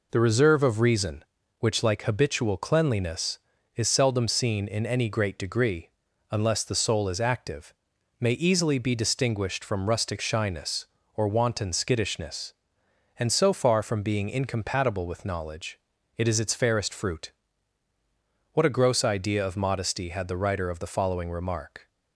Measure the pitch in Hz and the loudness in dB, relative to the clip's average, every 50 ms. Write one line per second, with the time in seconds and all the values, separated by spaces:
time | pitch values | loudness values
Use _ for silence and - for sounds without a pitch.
0 | _ _ - 120 117 117 107 117 143 156 156 143 143 127 107 107 117 120 117 104 | _ _ 2 4 4 4 6 6 6 6 6 6 4 2 4 4 4 4 4 2
1 | 98 85 73 73 - _ _ _ _ _ _ _ - 113 - - - 113 107 - | 0 -4 -6 -8 -16 _ _ _ _ _ _ _ 0 0 0 2 2 2 0 0
2 | - - 107 101 143 143 - - 123 107 98 - - - 151 160 160 147 117 101 | -2 -4 0 2 0 0 0 -2 0 -2 -2 -2 -2 0 2 2 2 2 0 0
3 | 92 82 82 - - - - _ _ _ _ _ _ _ _ - 110 - - - | -2 -4 -4 -4 -6 -6 -6 _ _ _ _ _ _ _ _ -2 0 0 2 4
4 | 139 135 123 127 120 104 - - 131 120 107 101 101 101 101 107 113 110 123 127 | 4 4 4 2 0 0 0 0 0 0 0 0 -2 -2 -2 -4 -2 0 0 0
5 | 120 107 98 113 104 98 95 - 101 92 - 113 127 113 92 82 - _ _ _ | 0 0 2 0 0 0 0 -6 -8 -4 0 0 0 0 0 -4 -10 _ _ _
6 | _ _ _ _ _ _ 113 104 107 110 107 - - - 101 - - - 113 107 | _ _ _ _ _ _ -2 0 2 2 0 0 -2 -4 -2 -2 0 2 2 0
7 | 104 95 90 92 113 123 123 - _ - 76 73 - - _ _ _ _ _ _ | 0 -2 -2 0 0 0 0 -2 _ -12 -12 -12 -14 -20 _ _ _ _ _ _
8 | _ _ _ _ 120 117 120 - 160 180 190 175 170 156 143 131 113 127 123 110 | _ _ _ _ 0 0 0 2 2 2 2 4 2 2 0 0 0 0 0 0
9 | 113 - - - 131 120 110 101 98 90 - - - - 107 98 95 104 117 110 | 0 -2 0 0 0 0 0 0 -2 -4 -4 -8 -4 -4 -4 -2 0 0 0 0
10 | - - 107 98 - - - 113 107 101 87 76 73 - - - - _ _ _ | 0 -4 -4 -6 -4 -2 -2 0 0 -2 -4 -6 -6 -6 -6 -8 -8 _ _ _
11 | _ _ _ - 107 104 101 113 120 120 110 - 110 92 85 - - - 131 113 | _ _ _ -2 -2 0 2 2 0 0 0 -2 -4 -4 -2 -4 0 0 0 0
12 | 101 - - - 82 78 - - - - _ _ _ _ _ _ _ _ _ _ | 0 -2 -4 -6 -8 -10 -10 -10 -12 -12 _ _ _ _ _ _ _ _ _ _
13 | _ _ _ - 120 117 - - 190 196 190 - - 127 113 107 107 - 117 104 | _ _ _ -4 -2 0 2 4 4 2 2 4 4 4 4 4 2 0 -4 -2
14 | 98 107 104 104 101 104 - 131 139 - - 113 101 - - 135 135 123 101 95 | 0 0 0 0 -2 -2 -2 -4 -4 -2 -4 -6 -4 -2 -2 0 0 0 -2 -2
15 | 87 87 85 - - 101 90 85 80 78 78 82 - - - _ _ _ _ _ | -6 -6 -8 -8 -6 -6 -6 -6 -6 -8 -10 -12 -12 -14 -14 _ _ _ _ _
16 | _ _ _ - 113 113 110 110 113 - - - 131 117 113 107 98 - - - | _ _ _ 0 2 2 2 2 0 -2 0 0 2 2 2 2 0 -4 -6 -4
17 | - 98 82 78 - - _ _ _ _ _ _ _ _ _ _ _ _ _ _ | -4 -4 -4 -6 -10 -18 _ _ _ _ _ _ _ _ _ _ _ _ _ _
18 | _ _ _ _ _ _ _ _ _ _ _ 156 156 151 113 127 127 127 123 - | _ _ _ _ _ _ _ _ _ _ _ 2 2 2 4 4 4 4 4 2
19 | - 117 104 98 92 104 104 104 98 95 92 104 98 95 98 95 92 - - - | 2 2 0 0 0 0 0 0 0 -2 -2 -2 0 0 0 0 -2 -4 -4 -6
20 | 90 85 82 98 92 87 92 90 98 101 98 95 92 90 87 85 95 - - 110 | -8 -6 -6 -6 -6 -4 -4 -2 0 0 0 0 -2 -4 -4 -6 -8 -6 -2 -2
21 | 98 95 92 90 87 85 85 85 90 92 90 78 71 - _ - _ _ _ _ | 0 0 0 -2 -4 -4 -6 -4 -4 -4 -4 -6 -8 -12 _ -20 _ _ _ _
22 | _ _ _ | _ _ _